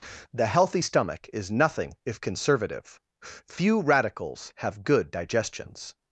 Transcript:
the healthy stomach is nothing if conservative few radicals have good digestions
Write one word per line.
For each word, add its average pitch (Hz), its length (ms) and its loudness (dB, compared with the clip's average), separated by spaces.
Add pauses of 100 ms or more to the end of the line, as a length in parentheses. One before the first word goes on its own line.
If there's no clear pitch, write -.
(320)
the 117 140 0
healthy 175 340 4
stomach 110 540 -2
is 101 180 -6
nothing 110 420 2 (120)
if 113 160 -8
conservative 104 760 -2 (480)
few 214 340 2
radicals 120 760 0
have 101 280 -6
good 110 260 2
digestions - 880 -4 (160)